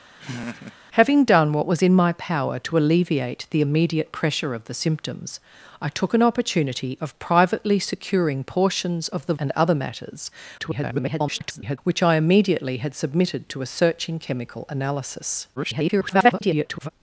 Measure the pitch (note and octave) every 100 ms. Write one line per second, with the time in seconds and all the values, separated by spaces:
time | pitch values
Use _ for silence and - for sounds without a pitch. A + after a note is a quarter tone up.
0 | _ - - A#2+ A#2 A2+ - - - -
1 | A3+ C#4+ B3 F3 D3+ D3+ D3+ E3+ F#3 F#3
2 | F3 E3 - D#3+ C3 B2+ - D#3+ D3+ E3+
3 | F3 C#3+ B2 C3 - D#3 C#3+ D3+ E3+ D#3+
4 | - - D#3+ - D3 A#2 - B2 D#3+ D#3
5 | - - - - _ - - - D3 -
6 | F#3 A3+ A#3 A#3 A#3 F3 C#3 B2 B2+ C3+
7 | C#3+ - - E3+ F3+ - G#3 G3+ - -
8 | - F#3+ E3 C3+ - F#3 F#3+ - F3 E3+
9 | D#3 F3+ - D3+ C#3 D3 E3 D3+ C3+ -
10 | - - - - - - - G#2 C3 B2+
11 | B2 C3 D3 - - - G2+ C#3 - -
12 | E3+ D#3+ D#3 G3 G3+ E3 C3+ B2+ C#3 -
13 | C#3+ D#3+ F3+ C3 - C#3 B2+ - E3+ -
14 | - D#3+ - B2+ A#2+ A#2 - C#3 C3+ C#3+
15 | B2+ - - - - - - A2+ D#3+ G3+
16 | - F#3+ A#3+ A#3+ - D3+ - - D3+ _